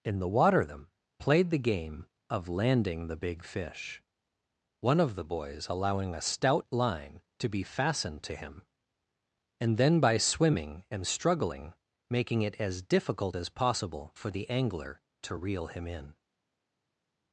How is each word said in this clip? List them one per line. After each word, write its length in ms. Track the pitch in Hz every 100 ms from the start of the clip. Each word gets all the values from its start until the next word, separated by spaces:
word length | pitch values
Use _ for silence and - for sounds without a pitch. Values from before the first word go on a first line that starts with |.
In 140 | 117 98
the 120 | 90
water 360 | 110 175 180
them 260 | 78 71 71 _ _ _
played 320 | - 160 180
the 160 | 160 120
game 400 | 98 80 78 - _ _
of 160 | 107 87
landing 640 | 87 120 131 98 82 82
the 80 | 80
big 260 | 90 82
fish, 580 | - 101 80 - - - _ _ _ _ _ _ _ _
one 220 | 113 160
of 160 | 151 95
the 80 |
boys 420 | 80 85 71 76 -
allowing 480 | 90 98 98 95
a 60 | 80
stout 440 | - - 135 160 -
line 500 | 120 123 82 73 80 _ _
to 100 | 110
be 160 | 98
fastened 580 | 92 - 143 151 85 73
to 140 | - -
him; 260 | 73 - _ _ _ _ _ _ _ _ _ _
and 180 | 120 110
then 220 | 139 170
by 180 | 127 113
swimming 680 | - - 160 110 76 76 -
and 160 | 104
struggling 680 | 90 - 165 175 98 69 78 - _ _ _
making 340 | 120 117 113
it 120 | 104 -
as 200 | 104 92
difficult 560 | 90 190 - 104 98
as 140 | 87 87
possible 640 | - 127 117 95 78 73
for 180 | - 113
the 200 | 95 -
angler 500 | 123 127 87 67 69 _ _
to 120 | -
reel 360 | 85 92 95 80
him 180 | 90 85
in. 280 | 85 71 - _ _ _ _ _ _ _ _ _ _ _